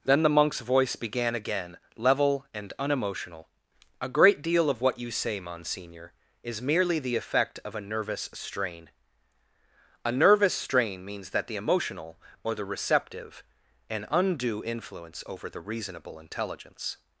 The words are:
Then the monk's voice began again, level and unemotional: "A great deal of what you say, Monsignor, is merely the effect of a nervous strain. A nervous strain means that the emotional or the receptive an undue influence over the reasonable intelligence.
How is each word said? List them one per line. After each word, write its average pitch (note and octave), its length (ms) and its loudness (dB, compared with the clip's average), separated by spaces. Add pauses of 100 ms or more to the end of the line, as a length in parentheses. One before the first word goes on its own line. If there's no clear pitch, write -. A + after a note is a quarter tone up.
Then C#3+ 200 4
the D#3 60 6
monk's D3 320 4
voice B2+ 340 4
began A#2+ 400 -2
again, G2+ 420 -4 (180)
level C#3 600 2
and G#2 240 -8
unemotional: G2+ 720 -4 (520)
"A C3 80 -4
great D#3 320 6
deal E3+ 260 2
of B2 140 0
what B2+ 160 4
you A#2+ 140 -6
say, A2 280 -2
Monsignor, E2+ 760 -10 (280)
is A#2 180 -6
merely E3 380 2
the B2+ 180 -2
effect A#2 480 0
of G#2 120 -10
a G#2 60 -4
nervous G#2 520 -4
strain. F2 560 -6 (1120)
A A#2+ 80 0
nervous F#3+ 440 6
strain G2+ 500 0
means G2+ 240 -10
that G#2 160 -2
the A2 100 -6
emotional G2+ 600 -2 (260)
or A2+ 120 0
the G2+ 100 -4
receptive F#2+ 760 -2 (480)
an G#2+ 180 -6
undue C#3 540 0
influence F#2+ 640 -8
over F#2 240 -8
the F2+ 80 -8
reasonable F#2 580 -8
intelligence. E2 800 -8 (240)